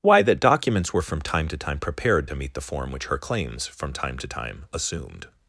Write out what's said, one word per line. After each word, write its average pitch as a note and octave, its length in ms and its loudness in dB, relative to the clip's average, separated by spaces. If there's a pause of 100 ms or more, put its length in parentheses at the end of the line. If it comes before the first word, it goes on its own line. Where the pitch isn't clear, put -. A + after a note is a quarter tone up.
Why, G3 200 8
that G2+ 160 4
documents B2 560 4
were F#2 80 2
from D#2 180 -4
time D#2 280 -2
to D#2 80 -6
time D2 200 -4
prepared D2+ 500 0
to C#2+ 80 -8
meet C2+ 200 -6
the C2+ 60 -4
form C2+ 320 -6
which C2+ 140 -8
her C#2+ 120 -2
claims C#2+ 480 -6
from - 280 -8
time B1+ 260 -6
to - 80 -8
time A#1 460 -10
assumed." G#1+ 560 -8 (200)